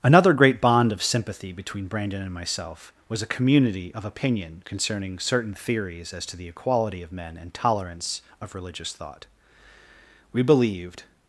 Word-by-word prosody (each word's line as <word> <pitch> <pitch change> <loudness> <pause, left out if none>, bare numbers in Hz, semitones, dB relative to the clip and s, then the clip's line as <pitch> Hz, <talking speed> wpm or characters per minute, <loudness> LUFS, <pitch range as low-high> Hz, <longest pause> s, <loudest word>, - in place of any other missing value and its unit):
Another 180 +7 +9
great 135 -3 +7
bond 120 -2 +5
of 100 -4 -5
sympathy 105 -5 -1
between 100 +1 -9
Brandon 100 -1 -5
and 95 -1 -9
myself 85 -1 -7 0.2
was 110 -1 -4
a 110 - -6
community 125 -9 +3
of 110 -1 -10
opinion 100 - -4
concerning 95 -2 -4
certain 115 -2 -1
theories 95 -5 -5
as 85 0 -7
to 90 - -10
the 90 -1 -13
equality 110 0 -2
of 85 - -15
men 85 -2 -11
and 85 +2 -16
tolerance 90 -7 -2 0.2
of - - -13
religious 90 -3 -8
thought. - - -15 1.1
We 125 - +1
believed 105 - +2
100 Hz, 160 wpm, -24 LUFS, 90-120 Hz, 1.1 s, Another